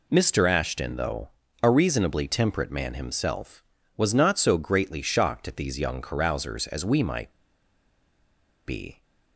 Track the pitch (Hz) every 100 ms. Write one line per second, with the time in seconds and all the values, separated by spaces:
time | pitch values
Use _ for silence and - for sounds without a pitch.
0 | _ 165 185 - 90 87 - - 65 62
1 | 60 55 - _ _ _ 120 127 180 131
2 | 90 78 71 - 113 - 65 71 64 64
3 | 64 - 85 95 113 - _ _ _ -
4 | 107 120 170 202 - 87 73 95 - 78
5 | 67 - 95 - - - 69 65 69 64
6 | - 71 82 71 67 55 - 73 87 151
7 | 95 58 - _ _ _ _ _ _ _
8 | _ _ _ _ _ _ - 58 50 -
9 | _ _ _